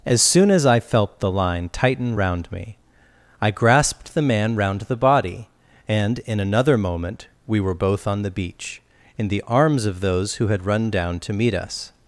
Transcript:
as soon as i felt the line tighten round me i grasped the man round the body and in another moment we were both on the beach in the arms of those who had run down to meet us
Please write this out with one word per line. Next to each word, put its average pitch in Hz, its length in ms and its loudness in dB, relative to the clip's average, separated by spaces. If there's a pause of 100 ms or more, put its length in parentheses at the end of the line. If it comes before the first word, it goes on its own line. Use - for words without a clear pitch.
as 123 160 2
soon 190 280 4
as 180 160 4
i 120 140 6
felt - 400 -2
the 98 120 0
line 90 380 -2
tighten 127 480 -2
round 92 360 -2
me 98 240 -12 (680)
i 107 100 2
grasped - 640 0
the 165 60 0
man 113 340 0
round 98 280 -2
the 127 120 -4
body 117 520 0 (420)
and 107 300 0
in 110 200 -4
another 113 380 2
moment 87 500 -4 (200)
we 110 120 0
were 95 160 0
both 98 320 0
on 101 160 -2
the 101 80 -4
beach - 500 -10 (360)
in 107 120 -4
the 101 180 -2
arms 135 380 2
of 92 140 -2
those 95 360 0
who 117 120 -2
had 98 180 -2
run 110 240 0
down 87 320 -2
to - 120 -6
meet 110 200 0
us - 380 -8 (160)